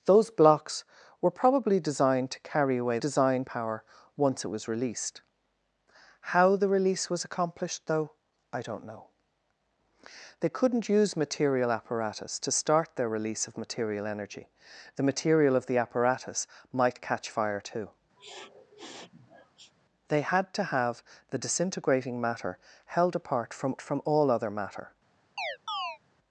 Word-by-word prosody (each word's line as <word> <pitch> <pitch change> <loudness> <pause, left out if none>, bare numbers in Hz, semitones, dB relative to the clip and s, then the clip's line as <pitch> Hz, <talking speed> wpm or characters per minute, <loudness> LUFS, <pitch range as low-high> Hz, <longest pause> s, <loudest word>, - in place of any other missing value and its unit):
Those 215 +4 +7
blocks 155 -7 +6 0.4
were 180 - +3
probably 230 -1 +4
designed 135 -4 +1
to - - -7
carry 140 -4 +1
away 120 -1 0
designed 130 -1 +2
power 110 -2 -5 0.3
once 140 -3 +1
it - - -5
was 110 +2 -7
released. 115 -1 -4 1.1
How 185 +3 +7
the 200 0 +2
release 190 -1 +2
was 175 -1 -2
accomplished, 175 -1 -4
though, 155 -1 -1 0.4
I - - -4
don't - - -9
know. - - -17 1.3
They - - +2
couldn't 240 -5 +1
use 205 -3 +4
material 140 -4 +1
apparatus 110 -1 -4
to - - -3
start 160 +1 +3
their 125 -3 -1
release 110 -1 -2
of - - -18
material 110 -2 -4
energy; 105 -2 -8 0.5
the 135 - -3
material 140 +1 +4
of 125 -1 +1
the 125 -2 +1
apparatus 120 +2 0 0.2
might 125 -1 +2
'catch - - -4
fire' 105 -2 -2
too. 100 - -9 2.2
They 150 -1 +1
had 185 +4 +1
to 205 - 0
have 120 -6 -1 0.3
the - - -3
disintegrating 135 -9 0
matter 115 -6 -3 0.3
held 175 0 +2
apart 120 -9 -3
from 135 -2 -3
from 145 -2 -4
all 150 -4 +4
other 115 -2 -1
matter. 100 -2 -9
135 Hz, 130 wpm, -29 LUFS, 120-175 Hz, 2.2 s, Those